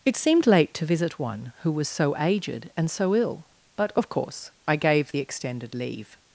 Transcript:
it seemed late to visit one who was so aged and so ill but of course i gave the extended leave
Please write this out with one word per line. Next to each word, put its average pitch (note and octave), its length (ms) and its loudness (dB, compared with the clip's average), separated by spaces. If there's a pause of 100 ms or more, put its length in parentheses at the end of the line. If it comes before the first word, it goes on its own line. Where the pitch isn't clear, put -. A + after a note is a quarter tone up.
it - 140 2
seemed D#4+ 300 4
late F3+ 280 6
to E3 100 -4
visit E3 340 -2
one A#2+ 420 -6
who E3 100 0
was D3+ 160 -2
so C#3+ 320 0
aged F3 600 -2
and E3 120 0
so F#3+ 240 0
ill F#3+ 300 -2 (320)
but G3+ 220 -2
of - 100 0
course - 440 -6 (140)
i D3+ 120 2
gave D3+ 360 2
the C#3+ 80 -2
extended B2 560 -8
leave A#2+ 440 -8 (160)